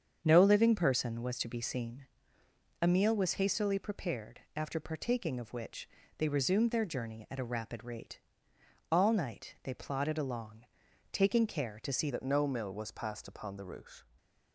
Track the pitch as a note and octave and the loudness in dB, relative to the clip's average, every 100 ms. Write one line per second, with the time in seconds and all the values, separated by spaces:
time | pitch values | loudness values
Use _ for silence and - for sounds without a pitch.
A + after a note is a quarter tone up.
0 | _ _ D#3 E3 G3 G#3 A#3 A3 D#3+ B2 | _ _ 6 8 10 8 6 4 2 2
1 | A#2 A2+ A#2+ B2 A#2+ A#2+ - B2+ A#2 B2 | -2 -4 -4 -4 -6 -6 -4 -6 -6 -10
2 | C3+ _ _ _ _ _ _ _ F3 F3+ | -16 _ _ _ _ _ _ _ 2 4
3 | G#3 A3 F#3 - G3 - G#3 G3 - - | 2 2 -2 0 -2 0 0 -2 -4 -6
4 | F3+ B2 A2 A#2+ _ - D#3 D#3+ - D#3+ | -4 -4 -6 -18 _ -6 -4 -6 -4 -6
5 | - B3 D#3 B2+ A#2 A#2+ A2+ - - - | -2 0 0 -4 -6 -8 -8 -12 -16 -20
6 | - - D#3 C#3+ C3+ G3 A#3 A3+ G3 C3+ | -20 -4 0 0 2 2 2 0 -2 -4
7 | A2+ A2 - C3 A#2+ A#2+ A2+ A2+ A#2+ A#2 | -6 -8 -8 -6 -4 -4 -4 -8 -8 -10
8 | - - _ _ _ _ _ _ _ E3+ | -10 -18 _ _ _ _ _ _ _ 4
9 | G3+ A3+ B2+ - - - - B2+ - C3+ | 4 2 0 -6 -16 -10 -8 -8 -4 -2
10 | C#3+ D3+ C3+ A#2+ A2 G#2+ A#2+ _ _ _ | 0 0 -2 -4 -6 -14 -20 _ _ _
11 | _ - G3 A#3 A3 - A#2 G#2+ - - | _ 0 4 4 2 0 -4 -4 -4 -2
12 | D3+ B2 C3+ C#3+ C#3+ B2 G#2 F#2+ A2 - | -2 -2 0 2 2 0 -2 -4 -8 -6
13 | A2+ G#2 - - G#2 G2+ F#2 C2+ - - | -6 -6 -12 -8 -8 -8 -8 -10 -12 -20
14 | _ _ _ _ _ | _ _ _ _ _